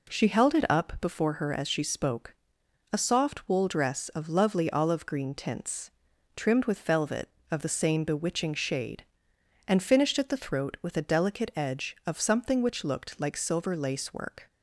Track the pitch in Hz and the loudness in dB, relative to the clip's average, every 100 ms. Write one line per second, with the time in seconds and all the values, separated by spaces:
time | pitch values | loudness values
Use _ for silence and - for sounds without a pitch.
0 | - - 214 214 269 320 - 156 - - | -8 2 4 6 6 6 4 2 0 -4
1 | 175 - 156 156 147 135 139 - 151 - | -6 0 -2 0 -4 -2 -2 -4 -4 -2
2 | 143 117 - _ _ _ _ _ _ 214 | 0 -2 -8 _ _ _ _ _ _ -2
3 | - 247 285 - - 185 190 156 135 - | 2 2 2 -4 0 2 2 2 0 -2
4 | - 160 156 165 214 190 165 143 160 165 | -8 -8 -2 2 4 2 0 2 2 0
5 | - 147 135 139 - 120 - - - _ | -2 -4 -4 -6 -6 -6 -6 -10 -12 _
6 | _ _ _ - 214 247 247 196 - 160 | _ _ _ -4 2 2 2 -2 0 0
7 | 147 113 - _ _ 156 160 - 165 156 | 0 -4 -8 _ _ -4 -2 0 2 2
8 | 156 151 170 - 160 147 - 147 113 110 | 0 -2 -2 -2 -4 -4 -2 -4 -4 -10
9 | _ _ _ _ _ _ - 190 - 262 | _ _ _ _ _ _ 2 2 6 4
10 | 285 - 269 269 - 135 139 - 175 165 | 4 0 -2 -4 -2 -2 -2 -6 -4 -4
11 | 147 160 190 - 226 - 143 135 - - | 2 2 2 -2 -6 -2 -4 -4 -8 -8
12 | - 156 - 220 240 262 240 - 156 131 | -8 -4 0 0 2 0 0 -2 -4 -4
13 | - - 143 - - 165 190 170 139 135 | -6 -6 -6 -4 -2 -2 -2 -2 -2 -4
14 | - - - - - _ | -6 -8 -10 -12 -20 _